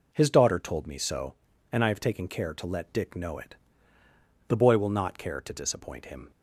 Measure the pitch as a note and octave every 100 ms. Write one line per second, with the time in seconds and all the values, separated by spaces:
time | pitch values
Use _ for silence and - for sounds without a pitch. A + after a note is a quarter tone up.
0 | _ - D3 D3+ A#2+ F2 - D#2+ D2+ C#2
1 | - C2+ C2+ - _ _ _ A#2+ A2+ G#2
2 | B2+ - F2+ - E2+ - F2 F2+ - A2+
3 | F#2+ F#2 F2 C2+ - - _ _ _ _
4 | _ _ _ _ _ A2+ B2 A2+ G2+ G#2
5 | F#2 - F2+ C#2+ - - C#2+ - - B1+
6 | - C2 B1+ _